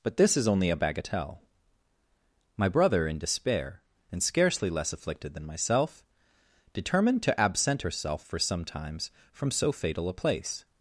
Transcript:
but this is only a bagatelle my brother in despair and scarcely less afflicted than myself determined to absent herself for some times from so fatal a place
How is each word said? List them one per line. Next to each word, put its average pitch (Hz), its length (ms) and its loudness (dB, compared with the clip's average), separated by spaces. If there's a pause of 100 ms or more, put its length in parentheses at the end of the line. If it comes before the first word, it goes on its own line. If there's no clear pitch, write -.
but - 140 -2
this 202 180 6
is 123 120 2
only 95 220 4
a 85 60 4
bagatelle 76 640 -2 (1160)
my 101 100 4
brother 92 400 4
in 78 120 -2
despair 78 640 -2 (300)
and 90 100 -4
scarcely 170 480 2
less 80 240 -2
afflicted 76 400 -8
than 78 120 -10
myself 117 580 0 (720)
determined 220 500 2
to - 160 2
absent 107 440 2
herself 76 420 -4
for 85 160 -6
some 87 260 -2
times 76 460 -8 (200)
from 139 200 -4
so 151 200 0
fatal 113 380 -4
a 92 40 -6
place - 520 -4 (160)